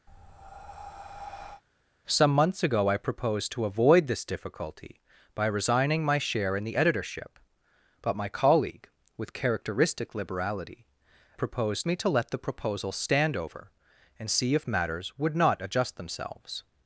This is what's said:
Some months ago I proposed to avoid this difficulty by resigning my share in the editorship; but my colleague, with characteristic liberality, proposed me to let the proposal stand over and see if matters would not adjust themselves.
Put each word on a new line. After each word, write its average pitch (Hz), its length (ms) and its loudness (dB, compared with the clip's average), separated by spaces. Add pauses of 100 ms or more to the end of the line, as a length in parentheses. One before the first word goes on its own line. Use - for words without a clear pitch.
(2000)
Some 147 220 4
months 147 320 2
ago 110 260 2
I 101 100 2
proposed 110 540 -2
to 117 120 -2
avoid 123 420 6
this 117 180 -2
difficulty - 760 -10 (320)
by 107 120 0
resigning 127 580 2
my 143 140 2
share 98 380 0
in 101 60 -2
the 110 140 -4
editorship; 135 640 0 (600)
but - 140 0
my 101 140 -4
colleague, 135 600 4 (300)
with 113 160 -8
characteristic 117 800 0
liberality, 95 720 -4 (460)
proposed 110 540 -2
me 175 80 0
to 196 140 -2
let 127 240 2
the - 140 -6
proposal 104 440 -4
stand 143 460 0
over - 340 -8 (480)
and 107 100 -8
see 127 260 2
if 156 120 0
matters 87 500 -2
would 151 200 -2
not 147 260 4
adjust 123 320 -2
themselves. - 680 -10 (220)